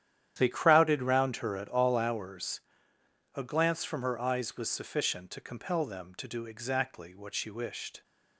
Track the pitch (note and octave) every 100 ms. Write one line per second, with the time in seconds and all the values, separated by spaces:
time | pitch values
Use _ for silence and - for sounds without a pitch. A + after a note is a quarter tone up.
0 | _ _ _ - B2 - E3 D#3 D#3+ D3
1 | B2+ C3 C3+ A#2+ A2+ G2 G2+ B2 B2+ A#2+
2 | A#2 A#2 F#2+ F#2+ - - _ _ _ _
3 | _ _ _ - B2 D3+ E3 E3 - C#3+
4 | B2+ A#2 B2 B2+ A#2+ - A2+ - A2+ D3+
5 | - F#2 F#2 - - A#2+ - F3 C3 F#2+
6 | F2+ F#2 B2 A#2 A#2 A2+ A#2 C3 C3 -
7 | F2 F#2 G2+ - - G#2 A#2 - - -
8 | _ _ _